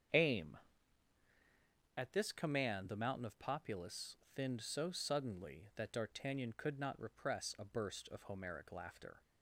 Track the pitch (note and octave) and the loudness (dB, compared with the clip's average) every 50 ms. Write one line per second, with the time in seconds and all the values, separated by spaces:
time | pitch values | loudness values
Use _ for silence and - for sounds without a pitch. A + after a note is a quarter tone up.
0 | _ _ - D3+ E3+ D3+ B2 G2 D#2 D2+ - - - - - _ _ _ _ _ | _ _ 8 8 8 8 6 2 0 -4 -10 -14 -18 -20 -20 _ _ _ _ _
1 | _ _ _ _ _ _ _ - _ - - _ _ _ _ _ _ _ _ - | _ _ _ _ _ _ _ -20 _ -20 -20 _ _ _ _ _ _ _ _ -4
2 | B2+ - - F#3+ G#3+ - - - - D#3+ C#3+ C#3 C3+ A#2+ G#2 F#2+ F#2+ F#2+ A2 G2+ | -4 2 2 2 2 2 -2 0 0 4 4 4 4 4 2 0 -2 -2 0 2
3 | A2+ B2 C3+ A#2 A#2+ A2 - _ - - C#3 D#3 - - G#2+ F2+ E2+ F2 - - | 2 2 2 2 -2 -4 -6 _ -2 -2 -2 -2 0 -2 -2 -2 -4 -6 -6 -8
4 | - - - _ - - - - C3+ C3 B2 A2+ A2 - - C#3+ D#3 F3+ F3+ - | -8 -8 -12 _ -20 -8 -2 0 2 2 2 0 -2 -2 0 0 0 0 0 -2
5 | - - C#3+ D3 C3+ B2 G2 F2 F2 D2+ C2+ D#2 F#2+ G#2 - - A2 - - B2 | 0 2 2 2 2 0 -2 -4 -6 -8 -8 -12 -14 -12 -4 -4 -4 0 2 0
6 | A2 - - - - C#3 C3+ C#3 B2+ A#2 A2+ - - D3+ C#3+ C3+ C#3+ C3+ - - | 0 0 -2 -4 -2 0 0 0 0 -2 -4 -2 -2 -2 0 0 -2 -2 -2 -4
7 | A2+ A2 - - - C#3 A#2+ G2 - - - - G#2 G2+ - A#2+ G#2+ F#2 - - | -8 -8 -8 -4 0 0 0 0 -2 -6 -6 -6 -10 -2 0 0 0 0 -2 -6
8 | - - G#2+ G#2 - - G2+ F#2+ F#2+ F2+ E2+ C#2+ - - - F2 E2+ F2 - - | -8 -10 -10 -10 -6 -6 -6 -4 -2 -4 -4 -4 -6 -8 -8 -6 -6 -8 -10 -10
9 | - G1+ G1+ - _ _ _ _ | -12 -12 -12 -12 _ _ _ _